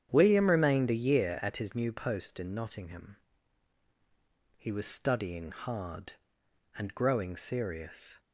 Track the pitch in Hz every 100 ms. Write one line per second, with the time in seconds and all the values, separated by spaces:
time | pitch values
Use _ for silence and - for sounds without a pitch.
0 | _ 135 202 202 196 165 151 135 123 117
1 | 123 143 90 85 101 - 107 120 117 113
2 | 131 101 - - 90 104 113 - 90 85
3 | 98 101 _ _ _ _ _ _ _ _
4 | _ _ _ _ _ _ 120 104 - -
5 | 135 120 95 87 80 - - 113 90 82
6 | - - _ _ _ _ _ - 101 -
7 | 127 123 90 87 - 123 104 80 80 -
8 | - - _